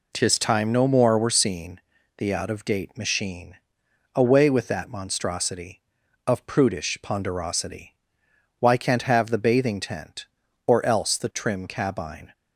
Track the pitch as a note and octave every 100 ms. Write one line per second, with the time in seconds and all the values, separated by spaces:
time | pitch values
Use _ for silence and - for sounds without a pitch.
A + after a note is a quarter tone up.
0 | _ - A2 - - G#2+ A2 A#2+ C3+ C3
1 | A#2 A2 A#2 - G#2+ F2 E2 F#2 _ _
2 | _ - G2+ F#2 F#2+ G#2+ - G2+ F2 -
3 | G#2 - G2+ F2 F2 F2+ _ _ _ _
4 | _ - B2 C#3 D3+ C3 - G2 - G#2+
5 | F#2+ - F#2+ F2 - F2+ F2 - _ _
6 | _ _ - B2 - - B2+ F2 - -
7 | - G2+ F#2+ F2+ E2+ - F2 D#2+ F#2+ _
8 | _ _ _ _ _ _ A#2+ B2 - B2
9 | - A#2 A2 A2+ A#2 B2 B2+ G2+ - D#2+
10 | - - - _ _ _ - A#2 - A2
11 | - - A#2 - A#2+ F#2+ F#2 - G2 F2+
12 | D#2+ D#2 E2+ _ _